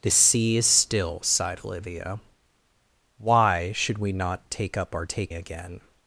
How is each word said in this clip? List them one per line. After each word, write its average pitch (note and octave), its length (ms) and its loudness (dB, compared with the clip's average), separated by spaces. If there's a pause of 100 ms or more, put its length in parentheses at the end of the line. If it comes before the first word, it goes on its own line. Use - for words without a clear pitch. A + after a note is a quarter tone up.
'The G#2+ 80 0
sea A2+ 480 4
is A#2 80 2
still,' F2 560 2
sighed - 420 0
Olivia. F#2 560 -8 (1000)
'Why G#2 520 4
should G#2 280 -4
we G2+ 120 -2
not F#2 380 -6
take - 260 -6
up F#2 200 -4
our E2+ 120 -4
take - 260 -6
again?' E2+ 480 -12 (260)